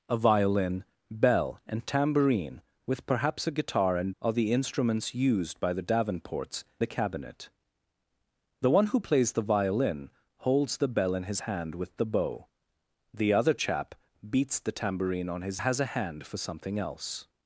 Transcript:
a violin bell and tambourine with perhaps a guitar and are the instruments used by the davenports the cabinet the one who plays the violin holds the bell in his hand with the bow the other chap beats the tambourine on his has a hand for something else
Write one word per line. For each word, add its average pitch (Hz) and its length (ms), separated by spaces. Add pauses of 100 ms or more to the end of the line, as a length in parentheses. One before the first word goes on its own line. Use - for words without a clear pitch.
a 120 80
violin 101 640 (260)
bell 110 560
and 113 200
tambourine 139 760 (240)
with 131 200
perhaps 127 420
a 170 40
guitar 98 440
and 95 260
are 113 120
the 110 180
instruments 120 640
used 120 440
by 90 140
the 90 100
davenports 92 800 (160)
the 117 80
cabinet 82 600 (1120)
the 131 100
one 202 160
who 214 140
plays 131 320
the 113 100
violin 101 680 (280)
holds 135 380
the 139 120
bell 95 260
in 92 100
his 98 160
hand 85 360
with 87 220
the 117 80
bow 87 420 (680)
the 104 200
other 123 200
chap 78 420 (320)
beats 131 320
the - 120
tambourine 92 580
on 87 120
his 95 200
has 127 200
a 135 140
hand 82 340
for - 100
something 95 420
else - 480 (200)